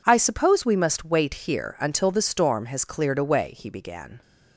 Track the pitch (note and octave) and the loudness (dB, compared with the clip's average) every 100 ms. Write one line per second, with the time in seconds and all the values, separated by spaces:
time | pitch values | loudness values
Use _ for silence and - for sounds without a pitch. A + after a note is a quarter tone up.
0 | - A#3 - - F4 G4 A#3+ G3 E3 - | 6 4 4 2 4 4 4 2 2 -2
1 | D#3+ E3 D3 - - B2+ A1 - D3 - | 0 2 2 -4 -4 -4 -4 -6 -4 0
2 | F#3+ G3 - - D#3 A2 A#2 C3+ - - | 0 0 -2 0 0 0 -4 -8 -8 -2
3 | D3 C3+ C#3+ C#3+ - - G#2+ G2+ - F2 | -2 0 0 0 -2 -10 -12 -12 -12 -12
4 | C2+ A2+ _ _ _ | -14 -20 _ _ _